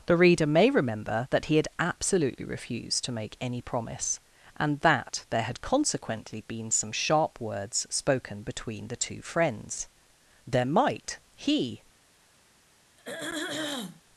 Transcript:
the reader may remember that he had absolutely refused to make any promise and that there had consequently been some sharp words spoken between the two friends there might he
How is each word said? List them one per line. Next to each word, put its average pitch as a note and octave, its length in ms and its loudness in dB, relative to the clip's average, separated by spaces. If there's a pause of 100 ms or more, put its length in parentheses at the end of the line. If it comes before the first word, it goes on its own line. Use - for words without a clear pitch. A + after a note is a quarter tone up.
the F3 100 6
reader F3 300 8
may E3 220 8
remember A#2 640 0
that - 140 2
he D3+ 120 4
had D3+ 100 4 (120)
absolutely E3 680 0
refused - 600 -6
to C3+ 60 -6
make A2 280 -8
any B2 220 -4
promise - 580 -6 (360)
and D3 240 0
that - 500 2
there A2+ 120 0
had A2+ 200 -6
consequently A#2+ 840 -2
been A2+ 220 -8
some A2 220 -2
sharp - 480 0
words G#2 500 -4
spoken A#2 520 -2
between G#2+ 460 -8
the A#2+ 80 -6
two - 240 -6
friends - 680 -2 (580)
there B2 200 2
might F#3 520 0 (160)
he G3+ 480 -2 (2250)